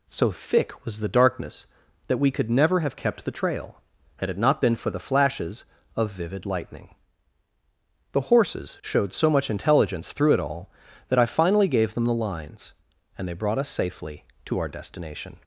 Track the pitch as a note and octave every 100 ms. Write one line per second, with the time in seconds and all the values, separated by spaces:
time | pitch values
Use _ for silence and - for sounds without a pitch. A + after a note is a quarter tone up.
0 | _ - A#2 F#2 - A#3+ - - A#2+ G#2+
1 | G#2+ B2 B2+ - D2+ - - _ _ _
2 | - B2+ C#3 C3+ A2+ A#2+ D#3+ F3+ D#3 -
3 | G#2+ - - - F3+ A#2 - - _ _
4 | _ _ F#2+ F2+ A#2 D3+ B2 A#2 A2+ F2+
5 | - C3+ C#3 - E2+ G#2+ - _ _ -
6 | A2 F#2 E2+ F#2+ G2 F#2 E2 - - _
7 | _ _ _ _ _ _ _ _ _ _
8 | _ C#3+ C3 A#3+ G3+ - D2 - - B2
9 | G2+ - D#3 D3 - G#2 - D3+ G2+ E2+
10 | - - D3+ A2+ D2+ E2 G2 _ - -
11 | _ A#2+ A#2 - E3+ G#3 G3 B2+ A2 -
12 | A#2+ A#2 G#2+ E2+ D2+ - - _ _ _
13 | _ - F#2 F2 G#2 A#2 C#3+ - F#2 -
14 | D#2+ D2+ _ _ - G#2 D#2+ D2+ - -
15 | D#2+ D2+ - E2